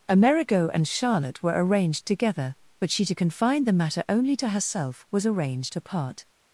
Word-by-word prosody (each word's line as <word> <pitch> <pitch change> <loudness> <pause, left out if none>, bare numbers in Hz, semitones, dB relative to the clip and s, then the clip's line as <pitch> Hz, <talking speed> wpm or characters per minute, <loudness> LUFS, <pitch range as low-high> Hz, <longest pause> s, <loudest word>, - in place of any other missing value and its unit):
Amerigo 210 - +5
and 160 -1 +1
Charlotte 175 - -1
were 170 +1 +1
arranged 180 -6 +1
together, 195 - -1 0.2
but 185 -5 -2
she 205 - +2
to 185 - -2
confine 230 - +1
the 220 -6 +2
matter 170 -2 +1
only 255 +7 +2
to 255 -4 -1
herself 150 -10 -3
was 200 +1 0
arranged 140 - -2
apart. 170 -6 -7
185 Hz, 165 wpm, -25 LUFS, 155-220 Hz, 0.2 s, Amerigo